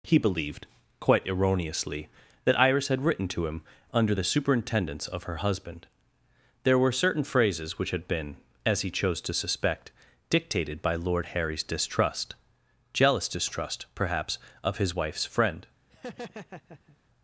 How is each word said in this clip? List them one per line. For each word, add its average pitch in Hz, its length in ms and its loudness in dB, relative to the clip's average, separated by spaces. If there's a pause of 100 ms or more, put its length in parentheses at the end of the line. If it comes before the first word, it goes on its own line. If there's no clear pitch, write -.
He - 140 4
believed 85 480 0 (340)
(quite 120 280 4
erroneously) 90 800 0 (360)
that 131 140 4
Iris 135 280 4
had 131 140 0
written 135 260 0
to 85 180 -2
him 78 160 -4 (320)
under 110 220 4
the 95 100 2
superintendence 110 840 0
of 90 160 -6
her 82 140 -6
husband. 90 500 -4 (760)
There 131 160 4
were 127 140 4
certain 165 320 0
phrases 90 560 0
which 92 100 -2
had 85 160 -4
been, 76 300 -2 (280)
as 107 180 2
he 95 100 -4
chose 90 300 0
to - 120 -4
suspect, - 560 -4 (400)
dictated 82 520 -2
by 82 120 2
Lord 87 400 0
Harry's 80 300 -2
distrust - 720 -2 (580)
jealous 135 340 2
distrust, - 680 -6
perhaps 85 440 -2 (260)
of 98 140 -2
his 87 180 -2
wife's 78 320 -4
friend. 90 400 0 (1600)